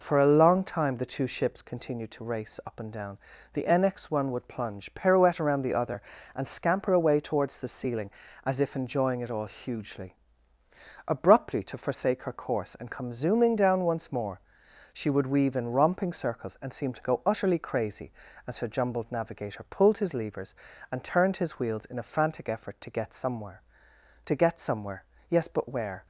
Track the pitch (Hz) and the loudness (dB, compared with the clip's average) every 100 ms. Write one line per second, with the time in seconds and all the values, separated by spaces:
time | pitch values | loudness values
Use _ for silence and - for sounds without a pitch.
0 | - 143 143 151 165 185 185 - 147 120 | 2 4 6 8 8 6 0 -2 -2 -2
1 | 127 - 131 - 123 - - 123 - 120 | -4 -2 -2 0 -2 -4 -12 -10 -8 -8
2 | 110 - 117 113 107 - - - 110 110 | -8 -10 -6 -6 -6 -10 -12 -12 -10 -8
3 | 101 98 - - - - - 175 190 - | -10 -12 -18 -20 -8 -4 2 4 4 0
4 | - 151 135 123 - - 117 101 - - | -2 -2 0 -4 -6 -6 -6 -6 -12 -2
5 | 190 185 180 170 147 143 127 113 117 120 | 4 6 6 4 0 0 0 0 -2 -6
6 | - - - - 135 - 170 190 - 180 | -10 -20 -14 -6 -2 0 2 0 2 4
7 | 160 147 - 151 139 - 127 135 131 113 | 4 2 2 0 0 -2 0 0 0 -4
8 | 101 - - - 131 131 139 139 127 143 | -6 -12 -20 -6 -2 0 0 0 -2 0
9 | 131 123 117 110 107 - - 117 101 - | 0 0 -4 -4 -6 -8 -6 -6 -6 -12
10 | 92 _ _ _ _ _ _ - - - | -14 _ _ _ _ _ _ -20 -20 -14
11 | - 147 175 226 - 117 - 127 - - | -6 0 6 6 6 -4 -4 -6 -6 0
12 | 135 127 - - - 113 90 - 120 - | 0 0 -6 -10 -4 -2 -2 -10 -12 -8
13 | 123 117 156 226 233 220 196 185 175 165 | -8 -2 0 4 2 4 2 4 0 -2
14 | - 127 104 90 _ _ - - - - | -4 -4 -4 -8 _ _ -20 -20 -14 -4
15 | 151 139 135 139 139 127 117 123 160 185 | 0 2 2 2 2 0 0 4 4 2
16 | 180 - 127 113 - - 135 - 135 123 | -4 -2 -4 -4 -10 -10 -8 -4 -4 -4
17 | - 127 - 214 190 170 - 131 110 - | -2 0 2 2 0 0 0 -2 -2 -6
18 | 80 - - - - - 113 131 123 117 | -12 -16 -20 -16 -8 -6 -4 -2 -2 -2
19 | 110 120 110 - 104 - - - 202 214 | -4 -6 -6 -8 -10 -10 -16 4 4 6
20 | 185 127 107 95 95 - - - - 131 | -2 -2 -4 -8 -12 -14 -20 -20 -8 -8
21 | - 180 190 190 165 - 120 110 - 123 | 0 2 2 2 -4 -2 -4 -4 -6 -10
22 | - - 156 - - 113 - - - 113 | -4 0 0 0 -6 -6 -8 -10 -6 -6
23 | 110 - 131 117 104 90 _ _ _ _ | -4 -4 -4 -4 -10 -14 _ _ _ _
24 | _ _ - 139 170 - - 110 101 95 | _ _ -4 2 2 2 -2 -2 -4 -10
25 | _ _ _ 170 - 160 - 131 107 92 | _ _ _ 0 2 -4 -4 -6 -6 -6